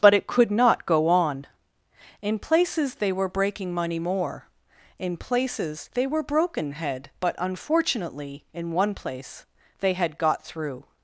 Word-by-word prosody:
But 205 0 +11
it 205 - +3
could 240 -3 +4
not 240 +3 +5
go 160 -1 +4
on. 155 -6 +3 0.7
In 210 +1 -1
places 320 - +2
they 205 -2 0
were 190 0 -1
breaking; 195 -1 -1
money 170 -1 -1
more 180 +2 -3 0.5
in 180 -2 -3
places 245 -10 -2
they 250 +1 +2
were 310 +3 0
broken; 300 - 0
head 145 -3 -5
but, 180 -1 0
unfortunately, 180 - -1
in 170 0 -5
one 195 +5 +2
place 130 -8 -9 0.3
they 190 -1 +2
had 170 -4 -1
got 155 -2 +1
through. 150 -5 -7
185 Hz, 150 wpm, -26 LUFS, 160-220 Hz, 0.7 s, But